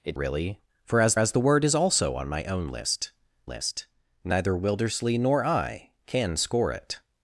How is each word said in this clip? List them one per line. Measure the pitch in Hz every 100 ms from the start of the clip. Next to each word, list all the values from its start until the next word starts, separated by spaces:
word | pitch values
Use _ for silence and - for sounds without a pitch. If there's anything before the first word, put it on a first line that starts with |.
It | -
really, | 73 67 73 90 101 _ _
for | - 117
as | 110 110
as | 110
the | 127
word | 131 147
is | 147 151
also | 185 - 71 64
on | 67
my | 151
own | 120 95 78
list | 60 - - - _ _ _ -
list | 120 - - - _ _ _ 90
neither | 90 92
Wildersley | 90 98 104 113 - 120 120
nor | 127 139
I | 127 165 117 110 - _ -
can | 127 101 82
score | - 120 95
it.' | 58 _ - _ _